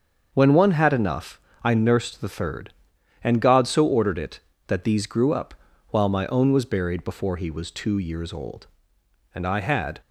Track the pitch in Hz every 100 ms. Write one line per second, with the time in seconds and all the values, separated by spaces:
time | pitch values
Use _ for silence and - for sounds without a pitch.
0 | _ _ _ - 135 147 202 156 156 135
1 | 95 69 - - _ _ 117 113 113 120
2 | - - 101 - 85 57 - _ _ _
3 | _ _ 117 120 127 131 123 - 151 120
4 | 104 85 73 - _ _ - 95 113 107
5 | 98 110 135 131 - - _ _ _ 107
6 | 101 98 95 127 135 135 123 98 90 87
7 | - - 98 85 85 78 82 - 110 101
8 | 85 82 82 82 60 - - _ _ _
9 | _ _ _ - 90 101 95 135 71 -
10 | _